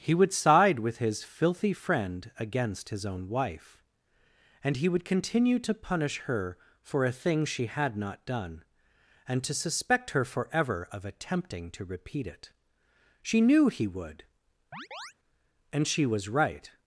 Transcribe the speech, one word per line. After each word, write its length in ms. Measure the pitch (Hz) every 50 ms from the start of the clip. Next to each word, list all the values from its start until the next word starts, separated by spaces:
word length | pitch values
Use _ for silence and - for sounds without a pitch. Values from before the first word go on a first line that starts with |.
| -
He 120 | - 160
would 180 | 170 190 185 -
side 460 | - - 160 151 170 196 202 165 113
with 180 | 107 117 113
his 260 | - 123 110 107 - -
filthy 500 | - - - 156 170 175 - - 208 180
friend 580 | - - - 180 131 101 92 90 90 - 113 _ -
against 500 | 117 107 101 127 123 110 95 - - -
his 160 | 110 101 104
own 240 | 104 92 92 92 92
wife, 540 | 110 127 135 107 80 76 - - - _ _ _ _ _ _ _ _ _ _ _ _ _ _ _ _ _ -
and 140 | 139 143
he 120 | 127 156 185
would 160 | 170 175 -
continue 540 | - 190 190 185 - - 233 240 247 247 240
to 160 | 247 - 214
punish 460 | - - - 185 165 147 139 - -
her 360 | - - 127 107 92 90 85 _ _ _ _ _
for 240 | _ - - 139 131
a 60 | 127
thing 340 | 127 - - 180 160 156 156
she 220 | 147 - - 123
had 280 | 110 - 147 147 135 107
not 300 | 104 104 101 - - _
done, 380 | - 127 117 95 85 80 80 - _ _ _ _ _ _ _ _ _ _ _ _
and 160 | - 127 131 127
to 100 | - 143
suspect 560 | - - 170 - - - - 247 247 247 -
her 160 | - 139 123
forever 640 | - - 127 120 - - 160 156 127 101 85 90 - -
of 120 | 101 92
attempting 640 | 101 - _ - - 185 185 175 _ - 87 85 85
to 120 | - - 101
repeat 440 | 87 92 90 _ - - 147 120
it. 260 | 92 - _ - - _ _ _ _ _ _ _ _ _ _ _ _ _ _
She 200 | _ - - 226
knew 260 | 226 247 294 311 302
he 220 | 233 - - 113 101
would! 340 | 87 92 85 78 76 - - _ _ _ _ _ _ _ _ _ - 190 294 _ 554 784 960 - _ _ _ _ _ _ _ _ _ _ _ _
And 160 | - 147 151
she 200 | - - - 147
was 240 | 123 110 104 95 104
right. 420 | 110 147 151 110 76 73 - - _ _ _